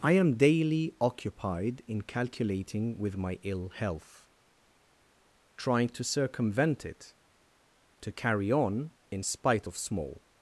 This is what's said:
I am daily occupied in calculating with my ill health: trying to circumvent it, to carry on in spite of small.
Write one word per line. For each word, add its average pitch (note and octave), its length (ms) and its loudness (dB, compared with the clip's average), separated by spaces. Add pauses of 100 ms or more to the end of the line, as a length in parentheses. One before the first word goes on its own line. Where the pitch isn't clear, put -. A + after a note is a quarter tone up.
I D3+ 100 6
am F3+ 220 6
daily D#3 640 4
occupied G#2+ 880 -2
in A2 140 -4
calculating A2 960 -4
with G2+ 200 -2
my F#2 240 -4
ill F#2+ 260 -4
health: - 600 -8 (1300)
trying A#2+ 320 2
to - 140 -10
circumvent B2+ 840 0
it, - 280 -14 (880)
to - 100 -8
carry G#2 400 0
on C3 420 0 (180)
in G2 120 -6
spite - 460 0
of F2+ 100 -10
small. D#2 480 -6 (180)